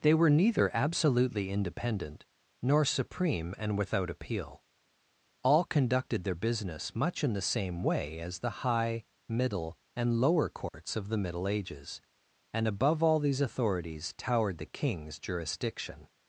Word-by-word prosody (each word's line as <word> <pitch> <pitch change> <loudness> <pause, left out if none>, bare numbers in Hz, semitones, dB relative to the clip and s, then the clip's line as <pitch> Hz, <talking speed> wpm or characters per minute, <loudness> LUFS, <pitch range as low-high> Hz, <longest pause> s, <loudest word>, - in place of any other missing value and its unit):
They 155 +1 +7
were 160 -1 +6
neither 190 +10 +5
absolutely 125 - +2
independent, 100 -4 -3 0.3
nor 145 +4 +4
supreme 130 - 0
and 105 -2 -2
without 95 -2 0
appeal. 85 - -6 0.8
All 145 +6 +6
conducted 130 - +1
their 95 -3 -1
business 100 -4 -3
much - - -1
in - - +2
the 100 - -2
same 90 -2 -1
way 80 -1 -1
as 90 +2 -6
the 120 +1 -4
high, 115 -2 +1 0.2
middle, 105 -9 -1 0.2
and 120 -1 +1
lower 155 +5 +4
courts 75 +3 -7
of 105 -2 -4
the 110 - 0
Middle 90 -2 -2
Ages; 95 -9 -4 0.5
and 115 0 0
above 140 +10 +2
all 160 -1 +6
these 145 -2 +1
authorities 90 - -1
towered 110 -8 0
the - - -7
King's 75 -1 -4
jurisdiction. 85 -1 -4
110 Hz, 145 wpm, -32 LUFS, 90-130 Hz, 0.8 s, They